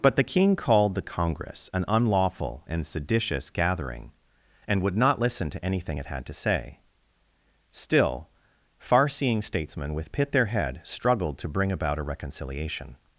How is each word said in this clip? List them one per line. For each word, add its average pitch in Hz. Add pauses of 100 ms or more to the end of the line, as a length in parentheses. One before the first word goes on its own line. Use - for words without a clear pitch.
But 135
the 135
King 190
called 104
the 92
Congress -
an 92
unlawful 95
and 82
seditious 73
gathering, 80 (540)
and 98
would 92
not 127
listen 117
to -
anything 90
it 69
had 69
to -
say. 69 (920)
Still, 90 (480)
far -
seeing 117
statesmen 76
with 80
Pitt -
their 123
head 82
struggled 92
to 87
bring 95
about 76
a 76
reconciliation. 69 (220)